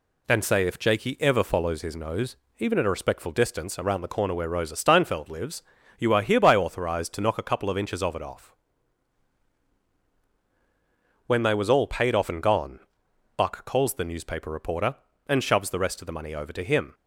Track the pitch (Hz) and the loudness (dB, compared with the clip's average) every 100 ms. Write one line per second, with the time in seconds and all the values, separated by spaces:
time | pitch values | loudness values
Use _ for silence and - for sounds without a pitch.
0 | _ _ - 117 - 101 92 - 113 110 | _ _ 0 0 4 2 2 0 0 0
1 | 123 143 147 123 95 90 85 80 82 78 | -2 0 2 2 2 0 0 -4 -6 -8
2 | 78 87 127 - _ _ 226 208 107 90 | -6 -4 -4 -8 _ _ -2 0 0 0
3 | - - 87 80 117 - 85 - 92 98 | -2 -2 -4 0 0 -2 -8 -4 -2 -2
4 | 87 - 98 87 82 87 80 80 - 170 | -4 -2 -2 -2 -2 -2 -4 0 4 4
5 | 170 82 73 80 135 - _ _ _ _ | 4 -4 -6 -8 -8 -10 _ _ _ _
6 | 117 104 107 233 185 110 82 - 85 85 | 2 2 4 6 6 6 2 -4 -4 -4
7 | 85 - 107 - - 120 98 92 104 90 | -4 -2 -2 -2 -4 -4 -2 -2 -4 -4
8 | 92 80 73 65 - _ _ _ _ _ | -4 -4 -12 -14 -20 _ _ _ _ _
9 | _ _ _ _ _ _ _ _ _ _ | _ _ _ _ _ _ _ _ _ _
10 | _ _ _ _ _ _ _ _ _ _ | _ _ _ _ _ _ _ _ _ _
11 | _ _ - 120 113 104 101 139 110 - | _ _ 0 2 4 2 4 4 4 0
12 | 120 110 95 85 107 101 71 65 _ _ | 2 2 0 0 2 2 0 -12 _ _
13 | _ _ _ - 95 - - 127 135 - | _ _ _ -2 -2 -2 -2 0 0 -2
14 | 85 85 - 82 - 78 - 82 107 139 | -6 -6 -8 -8 -6 -8 -6 -2 -2 -4
15 | _ _ - 139 - 104 98 90 92 - | _ _ -2 -2 2 0 0 -2 -2 -2
16 | 85 82 78 76 76 92 92 143 71 _ | -10 -10 -8 -8 -8 -8 -2 -2 -2 _